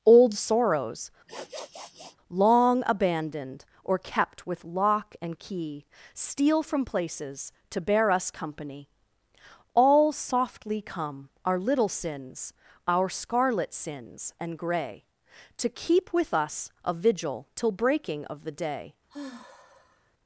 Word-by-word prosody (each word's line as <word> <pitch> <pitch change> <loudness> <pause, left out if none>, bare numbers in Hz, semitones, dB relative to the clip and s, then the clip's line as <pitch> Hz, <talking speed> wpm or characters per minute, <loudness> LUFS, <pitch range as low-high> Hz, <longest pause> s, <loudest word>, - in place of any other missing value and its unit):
Old 235 +1 +11
sorrows, 220 +3 0 1.2
long 240 +7 +6
abandoned, 155 -10 -1 0.2
or 190 -1 +1
kept - - -2
with 175 -1 -6
lock 205 +5 +1
and 165 -1 -8
key, 155 -7 -8 0.3
Steal 305 +3 +2
from 290 -4 -2
places 150 -7 -5 0.2
to 195 - -4
bear 210 +3 +4
us 185 0 +2
company. 145 -2 -11 0.9
All 285 +5 +8
softly 250 -5 -2
come 150 -9 -8 0.2
our 185 0 +1
little 230 +1 +1
sins 140 -8 -7 0.3
our 180 +2 +3
scarlet 240 -2 0
sins 140 -8 -8
and 170 0 -6
gray, 170 +1 -4 0.5
To 240 - 0
keep 345 +7 +1
with 345 -2 +1
us 155 -2 -1
a 175 - -2
vigil 175 +2 0
till 230 -2 0
breaking 225 - -1
of 150 - -12
the 160 - -7
day. 150 0 -7
185 Hz, 115 wpm, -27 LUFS, 160-240 Hz, 1.2 s, Old